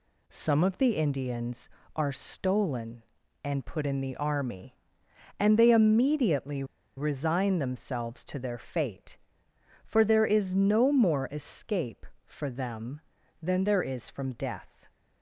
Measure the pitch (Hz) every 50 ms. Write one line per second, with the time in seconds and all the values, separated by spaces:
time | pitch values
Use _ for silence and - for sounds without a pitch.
0 | _ _ _ _ _ _ - - - - 147 147 170 190 180 - 269 254 - -
1 | 156 147 135 135 131 127 120 120 117 120 123 - - - - - - - - -
2 | 151 143 135 - - - - - - 185 196 214 208 165 135 120 113 113 117 117
3 | _ _ _ _ _ _ _ _ - 143 143 139 - - - - 139 143 139 135
4 | 135 131 131 - 147 151 147 143 135 123 101 92 95 131 _ _ _ _ _ _
5 | _ _ _ - - - - - 208 208 214 208 233 233 233 220 220 214 214 226
6 | 254 277 302 285 269 196 151 135 - 139 147 139 135 - _ _ _ _ _ 135
7 | 143 151 143 131 147 160 165 180 196 202 190 175 139 127 127 - - - 135 120
8 | 117 117 127 - - - - 139 120 123 120 117 - - - 165 147 120 95 -
9 | _ - - _ _ _ _ _ _ _ _ _ _ _ - - _ - - 220
10 | 220 196 220 220 220 - 214 214 196 185 185 196 196 196 208 226 247 277 294 269
11 | 226 175 151 135 135 - - 151 - - - - - - 208 185 139 117 107 _
12 | - - - - _ _ - - 151 139 123 120 117 120 117 110 110 120 143 151
13 | _ _ _ _ _ _ _ _ 156 165 180 185 190 208 208 190 - 135 131 123
14 | - - - - 135 135 120 - 135 127 104 90 - - _ _ - - _ _
15 | _ _ _ _